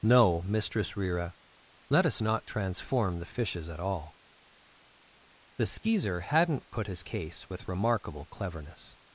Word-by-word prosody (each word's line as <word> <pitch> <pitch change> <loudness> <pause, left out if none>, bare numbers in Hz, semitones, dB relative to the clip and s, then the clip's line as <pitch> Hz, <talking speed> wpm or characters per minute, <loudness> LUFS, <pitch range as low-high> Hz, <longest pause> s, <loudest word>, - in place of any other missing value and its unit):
No, 110 -7 +6
Mistress 105 +3 0
Reera, 90 -2 -2 0.5
let - - +5
us - - +2
not 110 0 0
transform 95 0 -1
the 85 - -7
fishes 90 -7 -3
at 80 -1 -8
all." 90 -4 -4 1.4
The - - +1
Skeezer 195 - +3
hadn't 155 - +2
put 110 -3 -3
his 90 -3 0
case 80 +1 -4
with 90 -1 -9
remarkable 95 -6 -1
cleverness. 85 -6 -8
95 Hz, 130 wpm, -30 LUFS, 85-110 Hz, 1.4 s, No